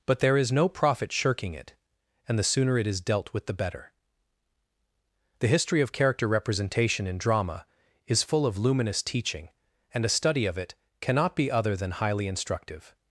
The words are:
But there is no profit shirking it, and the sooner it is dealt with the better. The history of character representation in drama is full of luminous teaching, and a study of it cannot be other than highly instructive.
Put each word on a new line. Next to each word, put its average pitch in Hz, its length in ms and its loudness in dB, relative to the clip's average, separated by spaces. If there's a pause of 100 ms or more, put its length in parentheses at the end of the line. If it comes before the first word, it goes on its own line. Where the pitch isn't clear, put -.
But 131 140 2
there 135 180 4
is 127 140 2
no 147 160 4
profit 143 440 0
shirking 113 420 -2
it, - 200 -14 (540)
and 117 100 0
the 104 60 2
sooner 131 340 2
it 107 100 2
is 95 140 -2
dealt 101 320 -2
with - 120 -4
the - 80 -4
better. - 400 -6 (1500)
The 123 80 2
history 156 340 2
of 127 100 0
character 131 360 2
representation 107 800 0
in 90 100 -4
drama 95 480 0 (420)
is 117 160 2
full 151 220 0
of 104 120 0
luminous 117 440 0
teaching, 80 480 -6 (440)
and 117 120 0
a 110 40 0
study 143 360 0
of 90 120 -2
it 92 180 -8 (240)
cannot 147 360 0
be 139 140 0
other 110 260 0
than 92 160 -4
highly 104 360 -2
instructive. 90 680 -8 (160)